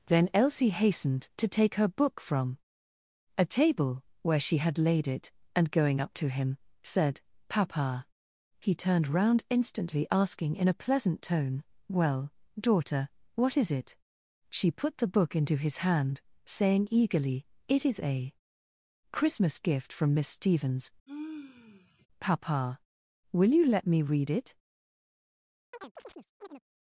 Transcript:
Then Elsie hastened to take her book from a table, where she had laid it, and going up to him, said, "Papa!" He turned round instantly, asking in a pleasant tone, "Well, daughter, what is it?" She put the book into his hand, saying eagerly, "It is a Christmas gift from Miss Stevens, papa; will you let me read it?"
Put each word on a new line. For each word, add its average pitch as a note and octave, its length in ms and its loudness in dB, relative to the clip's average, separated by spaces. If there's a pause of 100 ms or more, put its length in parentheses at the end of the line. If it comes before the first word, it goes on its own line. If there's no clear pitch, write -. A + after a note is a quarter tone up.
Then E3+ 260 4
Elsie B3 380 2
hastened E3+ 680 0
to A3 100 -2
take G#3+ 280 2
her G#3+ 120 2
book C#4 320 -2
from C3 380 -2 (800)
a F#3 80 4
table, D#3 580 0 (200)
where D#3+ 160 2
she D3+ 180 2
had D3+ 200 0
laid D#3+ 300 2
it, C3 240 -6 (240)
and E3 160 2
going C#3+ 280 2
up C#3 160 -6
to D3+ 140 -2
him, C3 280 -4 (260)
said, D3 380 0 (280)
"Papa!" C#3 580 -2 (520)
He F#3 160 0
turned F3 320 0
round G#3 420 2
instantly, G3 600 -2
asking F#3+ 440 0
in F3+ 120 0
a B3+ 300 0
pleasant F#3+ 240 -2
tone, C#3+ 420 -2 (240)
"Well, D3 440 -2 (280)
daughter, D#3 500 0 (260)
what B3+ 220 0
is G3+ 140 0
it?" C3+ 260 -4 (520)
She - 220 2
put - 260 -4
the G3+ 140 -2
book F3+ 240 2
into D3+ 200 2
his C#3+ 220 -2
hand, C#3+ 440 0 (240)
saying G3 460 0
eagerly, D3 540 0 (220)
"It C#4 180 0
is C4 160 0
a C3+ 320 -4 (800)
Christmas G#3+ 480 0
gift C#3 340 -2
from D3 200 2
Miss D3 140 0
Stevens, C3+ 640 0 (1300)
papa; C#3 640 -4 (520)
will F#3+ 180 4
you D#4+ 160 4
let G#3+ 180 0
me E3 160 2
read C#3+ 300 0
it?" F#3+ 240 -6 (2250)